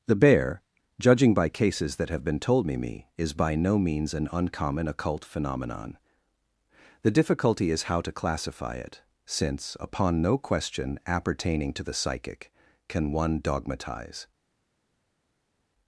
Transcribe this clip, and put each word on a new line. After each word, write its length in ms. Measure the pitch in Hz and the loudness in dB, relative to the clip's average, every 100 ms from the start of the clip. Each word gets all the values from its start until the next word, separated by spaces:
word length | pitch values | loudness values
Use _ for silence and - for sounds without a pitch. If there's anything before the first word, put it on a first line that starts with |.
| - | 2
The 80 | |
bear, 460 | 101 143 95 64 - _ _ _ - | 6 8 8 4 -6 _ _ _ 2
judging 340 | 123 123 131 | 6 8 8
by 160 | 98 80 | 6 2
cases 480 | - 101 - 78 - | 2 0 0 -6 -4
that 120 | 82 | -4
have 140 | 80 | -2
been 160 | 73 76 | -2 -2
told 280 | - 127 87 | 2 2 2
me 120 | 64 | -4
me, 320 | 60 53 - - | -6 -10 -16 -4
is 160 | 80 | -4
by 220 | 76 80 78 | 0 0 2
no 220 | 92 104 | 2 2
means 360 | 87 76 76 | 2 0 -2
an 160 | 78 76 | -2 -2
uncommon 560 | 87 87 - 73 73 80 | -2 -2 -2 -4 -2 -4
occult 380 | 73 82 78 - | -4 -4 -4 -6
phenomenon. 720 | 82 71 65 62 52 55 - _ _ _ _ _ _ _ _ - _ | -6 -4 -4 -6 -10 -12 -16 _ _ _ _ _ _ _ _ -20 _
The 100 | 113 | 2
difficulty 580 | 117 156 175 120 107 90 | 2 2 2 2 2 0
is 140 | 80 | 0
how 180 | - 85 | 0 -2
to 100 | 82 | -2
classify 640 | - 87 78 - - 62 60 | -4 -4 -2 -6 -8 -8 -8
it, 260 | - - _ _ - | -12 -16 _ _ -10
since, 500 | - 78 69 - - | -2 -2 -2 -8 -12
upon 420 | - - 92 85 | -10 0 2 4
no 160 | 85 139 | 2 0
question 600 | - 82 - - 65 71 - | 0 -2 -2 -6 -6 -6 -4
appertaining 680 | 87 - 80 92 80 71 | -2 -2 -2 -2 0 -2
to 100 | 69 | -6
the 100 | 71 | -8
psychic, 580 | - - 64 - - - _ _ _ - | -4 -4 -6 -8 -14 -20 _ _ _ -6
can 240 | 87 76 | -2 0
one 280 | 78 80 78 | 0 0 0
dogmatize. 880 | 73 69 - 67 - 57 - - - _ _ _ _ _ _ _ _ _ _ _ _ _ _ _ | -2 -4 -4 -8 -8 -10 -12 -16 -18 _ _ _ _ _ _ _ _ _ _ _ _ _ _ _